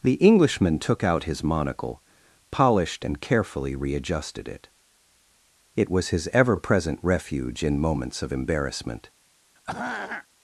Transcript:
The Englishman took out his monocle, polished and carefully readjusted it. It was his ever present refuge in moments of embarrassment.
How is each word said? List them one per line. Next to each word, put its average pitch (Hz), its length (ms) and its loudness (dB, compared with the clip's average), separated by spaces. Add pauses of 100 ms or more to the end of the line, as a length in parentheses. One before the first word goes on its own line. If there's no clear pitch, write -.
The 131 100 4
Englishman 147 640 6
took - 240 0
out 85 220 2
his 78 180 -4
monocle, 71 580 -2 (480)
polished 113 560 2
and 73 180 -4
carefully 69 540 -2
readjusted 71 720 -4
it. - 220 -14 (1080)
It 107 140 0
was 90 200 0
his 87 240 -2
ever 123 240 4
present 82 440 0
refuge 71 640 -2
in 73 160 2
moments 69 420 -2
of 69 120 -6
embarrassment. 67 760 -4 (1300)